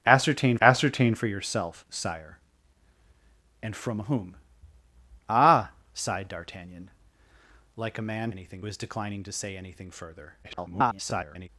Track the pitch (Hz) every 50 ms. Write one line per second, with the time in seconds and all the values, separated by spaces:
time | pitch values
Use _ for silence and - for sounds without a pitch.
0 | _ 120 127 135 - 160 147 - - 127 120 113 113 123 131 - - 143 - -
1 | 127 117 110 - - 110 98 98 - - - 110 90 82 - - - _ - -
2 | - 98 82 82 80 78 78 _ _ _ _ _ _ _ _ _ _ _ _ _
3 | _ _ _ _ _ _ _ _ _ _ _ _ - 110 104 - - 127 113 104
4 | 104 110 147 120 92 90 90 - _ _ _ _ - - - - _ _ _ -
5 | - _ - - _ - 110 120 143 165 165 123 101 - - - _ _ _ -
6 | - 123 104 95 95 95 95 82 85 - - 95 87 90 90 87 92 101 _ _
7 | _ _ _ _ _ _ _ _ _ _ - - _ _ _ - 113 110 - -
8 | 110 110 107 110 113 117 107 92 92 - - 92 92 107 98 - 117 - - 113
9 | 104 104 101 101 92 98 98 - - 101 95 92 92 92 85 - 95 90 - -
10 | 87 82 82 82 76 78 - _ - - - - 90 87 87 98 113 120 104 98
11 | - - 113 95 80 73 - 87 90 90 _